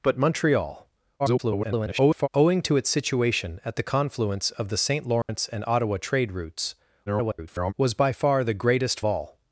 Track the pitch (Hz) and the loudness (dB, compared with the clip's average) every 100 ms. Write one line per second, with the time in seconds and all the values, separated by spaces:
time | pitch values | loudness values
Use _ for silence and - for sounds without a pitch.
0 | 135 127 147 156 156 127 76 - - _ | 2 2 0 2 2 2 0 -10 -20 _
1 | _ _ 135 123 117 101 107 113 107 113 | _ _ 0 2 0 -2 -2 -2 -2 4
2 | 139 151 151 143 160 185 - 143 - 151 | 4 4 0 4 4 4 2 0 2 -2
3 | - 131 120 - 90 82 - - - 135 | 0 0 2 0 -4 -8 -6 -6 -2 0
4 | 143 - 107 98 - - 101 104 - 143 | 0 0 0 0 -4 -4 -4 -2 0 -2
5 | 123 117 117 107 - 110 113 120 113 95 | 0 0 0 -6 -6 -6 0 0 0 -2
6 | - 135 120 92 82 - - - _ _ | -2 0 0 -4 -8 -8 -10 -10 _ _
7 | - 104 113 - 78 - 90 - 131 - | -4 -2 -2 -4 -8 -4 -4 0 0 2
8 | 139 - 147 135 117 101 117 123 123 - | 0 2 2 2 0 0 2 2 0 -2
9 | 107 92 73 _ _ | -2 -2 -6 _ _